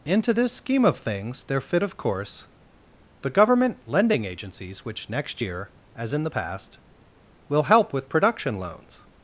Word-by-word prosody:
Into 210 +9 +2
this 240 +1 +2
scheme 260 +1 +1
of 195 -8 +5
things 110 +4 -6
there 135 0 -2
fit 175 +7 0
of 200 -1 -3
course - - -5 0.7
the - - -2
government 250 +4 +4
lending 200 - +3
agencies 95 0 -10
which - - -8
next - - -4
year, 95 +3 -6 0.2
as 115 +3 -5
in 150 - 0
the 160 - -2
past, 160 - -6 0.7
will 150 +1 +2
help 220 0 +5
with 135 0 -4
production 180 - +2
loans. 90 -3 -12
150 Hz, 160 wpm, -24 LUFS, -, 0.7 s, of